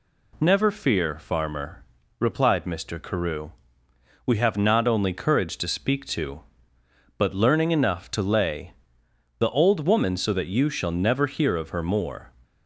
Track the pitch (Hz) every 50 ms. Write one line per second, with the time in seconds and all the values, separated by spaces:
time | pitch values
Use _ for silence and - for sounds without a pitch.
0 | _ _ _ _ _ _ - - 151 165 190 190 214 208 208 - - 139 107 92
1 | 85 78 76 80 - - 90 80 78 76 76 73 71 76 90 - - _ _ _
2 | _ _ _ _ 117 113 - - 135 120 104 90 - 90 85 80 - - 85 82
3 | - - 104 90 87 85 78 76 78 80 - _ _ _ _ _ _ _ _ _
4 | _ _ _ _ _ - 117 101 120 113 92 104 101 107 110 113 113 120 113 107
5 | 98 95 90 - - 151 156 120 92 - - - - 85 - - - 139 139 135
6 | - - - - 76 67 71 76 - _ _ _ _ _ _ _ _ _ _ _
7 | _ _ _ _ 104 92 98 98 107 123 151 156 160 165 165 156 131 101 90 90
8 | - - - - 95 98 110 110 98 82 76 73 87 92 - _ _ _ _ _
9 | _ _ _ _ _ _ _ _ 143 135 - 139 165 190 208 165 143 160 214 220
10 | 135 92 92 92 - - 98 90 80 80 92 120 143 151 - - - 85 85 87
11 | 92 110 123 131 143 131 - - 156 120 92 82 80 - - 87 82 87 101 107
12 | 87 73 62 - - - _ - _ _ _ _ _